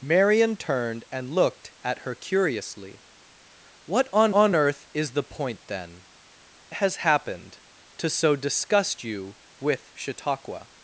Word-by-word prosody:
Marion 210 +8 +5
turned 120 -8 -3
and 130 -1 -6
looked 180 +5 0
at 125 0 -3
her 125 -1 -7
curiously. 125 - -3 0.8
"What 260 +9 +1
on 215 -1 +5
on 205 -2 +6
earth 145 -2 +2
is 150 -4 -2
the 145 0 0
point 130 -7 -7
then? 90 -2 -9 0.7
Has 195 -1 0
happened 150 -3 0 0.4
to 165 - -1
so 155 -1 +3
disgust 195 +8 +1
you 100 -4 -8 0.2
with - - -2
Chautauqua?" - - -6
145 Hz, 125 wpm, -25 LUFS, 120-195 Hz, 0.8 s, on